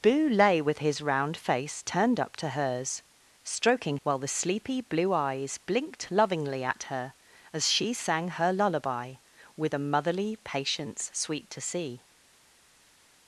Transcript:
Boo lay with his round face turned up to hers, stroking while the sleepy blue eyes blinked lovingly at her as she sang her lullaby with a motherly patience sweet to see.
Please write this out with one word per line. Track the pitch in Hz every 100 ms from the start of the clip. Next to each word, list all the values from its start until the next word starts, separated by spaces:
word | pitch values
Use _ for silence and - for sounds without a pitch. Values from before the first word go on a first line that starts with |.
Boo | 208 285 311
lay | 208 202 170
with | 147 151
his | 151 143
round | 147 135 143 165
face | - 127 147 -
turned | - 170 233 226
up | - -
to | 156
hers, | 135 139 123 131 - _ _ _ _
stroking | - - 226 247 160 143
while | 151 135
the | 143
sleepy | - 175 208 - 254
blue | 233 160 185
eyes | 175 139 135 139 -
blinked | - 220 320 - -
lovingly | 185 214 170 143 135
at | 127 -
her | - 135 131 - - - -
as | 160 -
she | - 220
sang | 240 - 160 175
her | - 175
lullaby | 190 202 160 135 123 123 131 _ - - -
with | 156
a | 143
motherly | 143 143 160 180 208 220
patience | - 139 139 - 139 - -
sweet | - - 156 -
to | -
see. | - 175 151 120 _ _ _ _ _ _ _ _ _ _ _ _